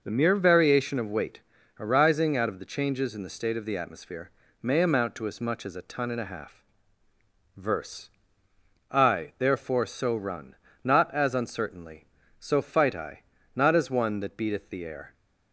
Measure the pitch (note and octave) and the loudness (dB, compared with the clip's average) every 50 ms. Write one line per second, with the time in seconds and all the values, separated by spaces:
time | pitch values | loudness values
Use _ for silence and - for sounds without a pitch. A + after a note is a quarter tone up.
0 | _ G#2 G#2+ B2 D3+ F3 G3 G3+ F3 F3+ E3+ E3+ E3 D3 C#3+ C#3 C3 - C#3+ C3 | _ -4 0 2 4 4 2 4 4 6 6 6 6 6 6 4 2 0 -4 -4
1 | A2+ G#2 G#2 A2 F#2 - - - _ _ _ _ _ _ _ - A2 G#2+ B2 C3+ | -4 -2 -2 -2 -2 -2 -6 -18 _ _ _ _ _ _ _ -10 -2 2 4 4
2 | D3+ D#3+ D3+ D3 D#3+ D#3 D3 B2+ A#2 A2 F#2+ F#2 F#2+ - - - C#3+ C#3+ C3+ B2 | 4 4 4 2 0 0 0 0 -2 -2 -4 -8 -12 -8 -4 -2 -2 -2 -2 -2
3 | C3+ A#2+ G#2 G#2+ F#2+ F#2 - - - A2+ A2+ A2+ G#2 G#2+ G#2 F2+ E2+ - D#2+ - | -4 -4 -4 -8 -8 -8 -8 -4 -4 -2 -2 -2 -4 -4 -4 -4 -6 -8 -12 -18
4 | - - F2 E2 F2 - _ _ _ _ _ _ - A#2+ C3+ D#3+ F3+ F3 D3+ B2+ | -14 -12 -12 -12 -12 -14 _ _ _ _ _ _ -2 0 2 2 2 4 2 2
5 | A#2+ A2+ - - A2+ G#2 - - A#2+ A#2 A#2 - - G#2 E2 F2+ - - - - | 2 0 -4 -4 -6 -6 -4 -4 -4 -4 -4 -4 -6 -10 -10 -10 -12 -10 -6 -6
6 | B2 A#2+ A#2+ A#2 G#2+ F#2+ F#2+ D#2+ C#2+ - - _ _ _ _ _ _ _ _ _ | -4 -4 -4 -6 -6 -8 -8 -12 -12 -14 -20 _ _ _ _ _ _ _ _ _
7 | _ _ _ _ _ _ _ _ _ _ _ G2+ F#2 G#2+ G#2 E2 - - - - | _ _ _ _ _ _ _ _ _ _ _ -8 -2 0 0 0 -2 -8 -16 -16
8 | - _ _ _ _ _ _ _ _ _ _ _ _ _ _ _ _ _ - C#3 | -18 _ _ _ _ _ _ _ _ _ _ _ _ _ _ _ _ _ 2 4
9 | C3+ B2 G2+ F2 D#2+ - _ _ B2+ C3+ C#3 C3 - - C3 B2 A2 - - - | 4 4 4 0 -4 -10 _ _ 0 0 0 0 -2 -2 0 0 0 -2 -6 -4
10 | C3+ B2 A#2 A2 G2 G2 F2+ D#2+ C#2 C2 - _ _ _ _ _ _ B2+ C#3 D#3 | -2 -2 -2 -2 -4 -6 -8 -8 -12 -16 -20 _ _ _ _ _ _ 4 4 4
11 | E3+ - - D3 C#3+ C3+ B2 B2+ A#2 A2+ - - A2 - - F2+ E2+ E2 D#2+ D#2 | 4 2 0 0 0 0 0 -2 -2 -2 -4 -6 -6 -6 -6 -12 -14 -14 -16 -18
12 | _ _ _ _ _ _ _ _ - - D3 C#3+ C3+ - - D#3+ D3 C3 A2 E2+ | _ _ _ _ _ _ _ _ -4 0 0 0 0 2 2 4 4 4 2 -4
13 | D#2 D2 - - _ _ _ _ _ _ _ B2+ C3+ D#3 D#3+ E3+ C#3+ - C3 B2 | -10 -10 -12 -16 _ _ _ _ _ _ _ 2 4 4 4 4 2 2 0 0
14 | A#2 A2 G#2+ G2+ G2 F#2+ _ - A2 G#2+ G#2 G2 _ _ - F#2 E2+ E2 D2+ C#2+ | 0 0 -2 -4 -6 -6 _ -4 -4 -2 -2 -4 _ _ -10 -10 -8 -10 -10 -12
15 | - - _ _ _ _ _ _ _ _ | -14 -16 _ _ _ _ _ _ _ _